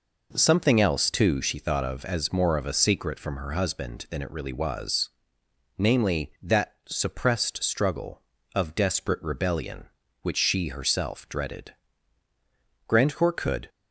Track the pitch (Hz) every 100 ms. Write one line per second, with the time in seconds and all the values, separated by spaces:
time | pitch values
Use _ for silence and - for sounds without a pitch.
0 | _ _ _ 123 - 170 151 113 98 69
1 | - - 104 69 - 76 - 71 65 65
2 | - 87 73 92 87 76 69 - - 98
3 | 80 71 78 69 69 80 92 - 65 58
4 | - 78 69 78 69 64 78 55 53 -
5 | - _ _ _ _ _ _ - 104 127
6 | 104 82 71 _ 85 107 - _ - -
7 | 95 - 127 117 - - - - 98 85
8 | 50 - _ _ _ 101 82 - 95 -
9 | - 90 80 69 92 82 52 50 - _
10 | _ _ 90 - - 98 80 67 67 -
11 | 67 - - 73 67 50 - _ _ _
12 | _ _ _ _ _ _ _ _ - 113
13 | 143 - 170 170 - 62 - _ _